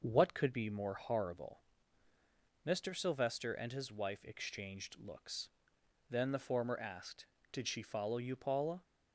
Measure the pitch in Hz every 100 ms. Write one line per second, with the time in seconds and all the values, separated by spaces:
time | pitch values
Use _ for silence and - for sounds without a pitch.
0 | 123 113 185 - 139 123 110 104 101 95
1 | - 117 92 87 71 - _ _ _ _
2 | - _ _ _ _ _ 147 185 - 180
3 | 185 139 117 - 120 - 120 131 131 107
4 | 101 101 - - - - 98 98 - -
5 | 101 73 - - - _ _ _ _ _
6 | _ 123 131 139 - 123 120 123 110 90
7 | - - - _ _ - 113 - 107 110
8 | 104 120 123 131 139 139 151 180 _ _
9 | _